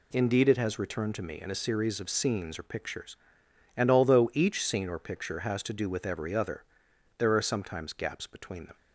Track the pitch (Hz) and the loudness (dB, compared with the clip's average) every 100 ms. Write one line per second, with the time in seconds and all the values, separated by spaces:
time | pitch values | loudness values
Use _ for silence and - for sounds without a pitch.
0 | _ 127 123 127 131 123 113 104 98 - | _ 0 4 6 6 6 2 -2 -4 -4
1 | 107 104 87 78 85 98 - 107 110 101 | -4 -4 -8 -8 -8 -6 -2 0 0 -2
2 | 92 - 139 110 82 82 - 113 - - | -6 -2 0 0 -4 -10 -8 -10 -8 -12
3 | - - _ _ _ _ _ - 123 131 | -14 -20 _ _ _ _ _ 0 4 6
4 | 131 127 117 139 185 - - 107 95 85 | 8 6 6 2 0 0 -4 -2 -4 -6
5 | - 90 - 82 104 98 - 104 101 90 | -8 -10 -8 -6 -4 -6 -6 -4 -2 -2
6 | 98 82 78 107 98 73 _ _ _ _ | -4 -4 -2 -2 -2 -6 _ _ _ _
7 | _ - 117 110 - 110 98 92 80 - | _ 0 2 2 2 -4 -4 -10 -10 -6
8 | 80 78 - - - 90 - - _ | -6 -6 -14 -14 -14 -12 -14 -20 _